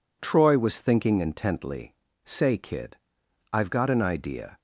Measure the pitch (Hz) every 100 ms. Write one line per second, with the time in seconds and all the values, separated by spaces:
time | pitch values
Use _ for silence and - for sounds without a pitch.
0 | _ _ - 165 151 143 113 - - 117
1 | 110 104 80 - 104 82 69 67 57 _
2 | _ _ - - 143 107 - 71 60 -
3 | _ _ _ _ _ 107 98 123 131 123
4 | 95 82 71 64 53 -